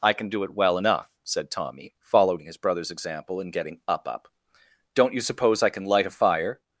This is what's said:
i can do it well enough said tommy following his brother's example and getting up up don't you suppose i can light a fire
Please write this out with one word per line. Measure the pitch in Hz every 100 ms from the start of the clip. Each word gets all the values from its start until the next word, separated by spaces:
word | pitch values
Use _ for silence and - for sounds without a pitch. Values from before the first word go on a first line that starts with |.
i | 107
can | 104 107
do | 104
it | 95
well | 80 95 90
enough | 107 87 - _
said | - - 76
tommy | - 71 65 - _
following | _ 110 95 87 76
his | 82
brother's | 98 87 82
example | 82 87 78 76 92
and | 92
getting | 85 78 78 -
up | 82 67
up | 57 _ _ _ _ _ _ _
don't | - 127
you | 127
suppose | - 120 120 107
i | 107
can | -
light | 98 101 92
a |
fire | - 104 82 90 127 _ _